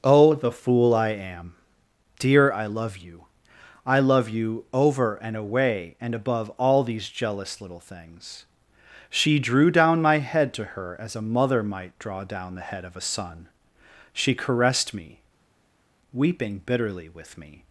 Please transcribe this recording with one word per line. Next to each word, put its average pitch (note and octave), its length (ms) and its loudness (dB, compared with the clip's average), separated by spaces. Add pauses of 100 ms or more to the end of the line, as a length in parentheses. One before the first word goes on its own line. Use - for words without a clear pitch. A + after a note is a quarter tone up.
Oh, D3 300 8
the D3 180 -2
fool A#2+ 440 4
I A2 140 2
am! F2+ 440 -10 (640)
Dear, C#3 340 6
I G#2+ 140 -4
love G#2+ 320 -6
you. E2+ 280 -20 (600)
I C3 140 2
love C3 300 4
you A2+ 440 -4
over C3 420 2
and A2+ 200 -10
away G#2+ 680 -2
and A#2+ 140 -6
above A2+ 420 -4
all C3+ 260 4
these A2 260 -6
jealous G2+ 520 -6
little F2 180 -14
things!" E2+ 640 -20 (640)
She D3+ 300 2
drew C3+ 300 4
down E3 320 4
my D#3 180 4
head C#3+ 340 -2
to A2 100 -8
her F2+ 360 -12
as A2+ 160 -12
a A2 60 -8
mother A#2+ 420 0
might F#2+ 360 -8
draw F#2+ 240 -10
down F#2 320 -10
the F2+ 60 -12
head F#2 240 -10
of F2 100 -18
a F2+ 60 -12
son. E2+ 460 -8 (680)
She - 200 0
caressed B2 600 0
me, E2 260 -14 (920)
weeping B2 520 -2
bitterly G2+ 440 -4
with E2+ 280 -20
me. D2+ 340 -20